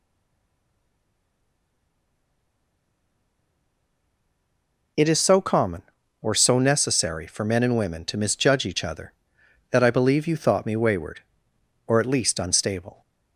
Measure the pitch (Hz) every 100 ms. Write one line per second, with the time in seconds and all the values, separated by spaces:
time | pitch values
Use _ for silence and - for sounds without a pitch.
0 | _ _ _ _ _ _ _ _ _ _
1 | _ _ _ _ _ _ _ _ _ _
2 | _ _ _ _ _ _ _ _ _ _
3 | _ _ _ _ _ _ _ _ _ _
4 | _ _ _ _ _ _ _ _ _ -
5 | 151 156 - 190 - 170 104 85 _ _
6 | _ _ 113 104 - 127 131 143 - -
7 | 85 80 80 - 107 117 123 120 98 82
8 | - 104 104 - 143 135 98 - 85 78
9 | 85 _ _ _ _ _ _ 127 123 123
10 | 127 143 156 160 - 101 113 110 113 95
11 | 78 - _ _ _ _ _ _ - 113
12 | 113 135 101 - 90 - 110 95 92 -
13 | _ _ _